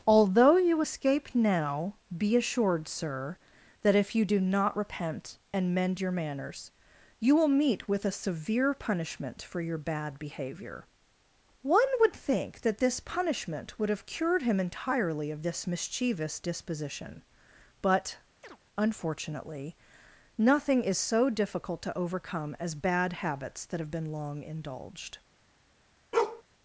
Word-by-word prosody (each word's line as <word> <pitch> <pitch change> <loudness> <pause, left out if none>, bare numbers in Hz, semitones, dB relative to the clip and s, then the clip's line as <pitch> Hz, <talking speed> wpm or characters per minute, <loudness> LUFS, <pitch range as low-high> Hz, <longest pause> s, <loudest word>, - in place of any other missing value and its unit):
Although 220 - +9
you 340 -3 +4
escape 280 -3 0
now, 175 -5 +1 0.2
be 210 +6 +1
assured, 200 -9 +1
sir, 145 +1 -5 0.5
that 205 -1 +6
if 205 +2 +1
you 220 -1 +4
do 205 +1 +2
not 195 +2 +2
repent 175 -6 -5
and 180 -2 0
mend 185 0 0
your 185 -1 -1
manners, 150 -6 -6 0.5
you 255 +6 +6
will 315 -1 +5
meet 275 -8 +2
with 200 +1 0
a 200 - +2
severe 205 - 0
punishment 165 - -5
for 180 - -7
your 165 -1 -3
bad 150 -2 -5
behavior." 145 +3 -9 0.8
One 385 - +5
would 445 -4 +6
think 270 - -3
that 225 -4 0
this 255 0 +1
punishment 300 - -4
would 215 -1 -1
have 210 -1 -2
cured 340 +2 0
him 220 -6 +2
entirely 175 - -2
of 155 0 -8
this 170 +1 -4
mischievous 175 - -2
disposition, 165 -4 -7 0.6
but, 190 -1 +1 0.6
unfortunately 160 -7 -4 0.6
nothing 275 +2 +5
is 195 -4 0
so 235 +3 +3
difficult 195 -7 -3
to - - -6
overcome 175 -4 -4
as 170 -1 -5
bad 180 +3 +1
habits 145 -7 -5
that 175 - -6
have 155 -2 -7
been 160 -2 -5
long 150 -1 -7
indulged. 155 -3 -11
185 Hz, 135 wpm, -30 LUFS, 160-230 Hz, 0.8 s, Although